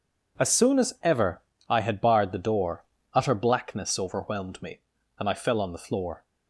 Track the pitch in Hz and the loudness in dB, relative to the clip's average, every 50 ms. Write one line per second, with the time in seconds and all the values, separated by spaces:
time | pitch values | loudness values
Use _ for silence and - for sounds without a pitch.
0 | _ _ _ _ _ _ _ - 135 - - - 226 262 277 262 233 - - _ | _ _ _ _ _ _ _ -2 0 0 4 4 6 6 6 4 2 0 -2 _
1 | - 170 156 120 104 90 85 - _ _ _ _ _ _ 120 117 104 117 107 95 | 0 0 2 4 2 0 0 -4 _ _ _ _ _ _ 0 0 2 0 -2 2
2 | - 117 113 107 104 92 98 95 90 113 110 104 92 85 82 - _ _ _ _ | 2 4 4 4 2 0 -4 -4 -2 0 0 0 0 -2 -4 -8 _ _ _ _
3 | _ _ - 131 - 143 127 101 113 117 123 120 - - - 110 87 - - - | _ _ -2 0 2 2 -2 0 2 0 0 0 -2 -8 -10 -8 -6 -4 -4 -4
4 | 95 90 - 98 92 - 107 101 92 92 90 - - 87 87 _ _ _ _ _ | -4 -4 -6 -8 -6 -6 -8 -6 -8 -8 -12 -12 -12 -14 -14 _ _ _ _ _
5 | _ _ _ _ 101 101 95 - - 139 120 107 101 90 87 85 - - 120 98 | _ _ _ _ -2 -2 -2 0 0 -2 0 0 -2 -4 -6 -12 -6 -4 -4 -4
6 | 90 85 80 - _ _ _ _ _ | -4 -6 -8 -12 _ _ _ _ _